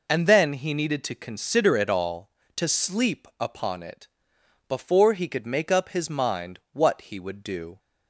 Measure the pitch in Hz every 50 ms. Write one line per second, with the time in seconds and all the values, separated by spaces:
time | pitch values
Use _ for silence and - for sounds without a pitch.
0 | _ - 151 170 170 170 214 208 170 147 143 127 131 156 147 147 151 156 147 139
1 | - - 123 _ - - 110 101 - - - 233 202 202 139 107 104 101 101 90
2 | 87 87 85 85 101 _ _ _ _ _ _ - 175 160 - - - - 180 214
3 | 254 226 147 _ - - _ _ 117 117 _ - - 101 90 90 85 85 - _
4 | - _ _ _ _ _ _ _ _ _ _ _ _ _ 135 127 - - 180 190
5 | 208 220 214 180 180 151 - 131 104 117 123 147 160 - 190 185 185 - - 180
6 | 160 - 151 143 127 120 98 87 87 90 92 - _ _ _ 131 160 143 - -
7 | - - 107 95 90 95 98 101 101 104 95 85 82 82 90 98 _ _ _ _
8 | _